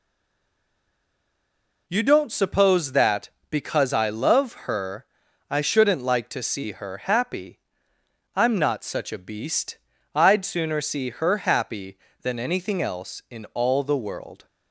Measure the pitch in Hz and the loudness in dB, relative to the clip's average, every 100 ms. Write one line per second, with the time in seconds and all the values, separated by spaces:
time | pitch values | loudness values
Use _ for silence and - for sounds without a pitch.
0 | _ _ _ _ _ _ _ _ _ _ | _ _ _ _ _ _ _ _ _ _
1 | _ _ _ _ _ _ _ _ _ 185 | _ _ _ _ _ _ _ _ _ 0
2 | 226 302 269 - 190 - 196 180 143 131 | 4 4 4 0 0 4 4 4 2 4
3 | 113 104 - _ _ 151 - 156 135 123 | 4 2 -6 _ _ -6 0 2 2 2
4 | 110 110 135 247 262 - - 107 95 101 | 0 0 2 2 2 -8 -6 -4 -4 -10
5 | _ _ _ _ _ 143 147 220 208 156 | _ _ _ _ _ -2 2 4 4 2
6 | 127 123 113 131 - - 107 98 101 95 | 0 0 -2 -6 -4 -4 -6 -8 -10 -8
7 | - 220 247 107 95 104 _ _ _ _ | 0 0 0 -8 -10 -16 _ _ _ _
8 | _ _ _ 190 240 208 139 107 - 131 | _ _ _ 0 2 2 0 0 -4 -6
9 | - 104 92 107 143 - - - _ _ | -6 -10 -8 -8 -2 -2 -4 -12 _ _
10 | _ 147 175 208 - 175 160 156 - 147 | _ 4 4 4 0 -2 0 -2 -2 -4
11 | 127 - 165 202 185 135 - 107 95 - | -4 -2 -2 0 0 0 0 -8 -10 -14
12 | _ _ 127 120 127 180 180 190 120 90 | _ _ -6 -4 -2 -4 -2 -2 -2 -4
13 | 92 - _ 113 107 120 123 135 135 143 | -10 -14 _ -14 -10 -2 0 0 0 -2
14 | 104 90 - 92 _ _ _ | -2 -8 -12 -18 _ _ _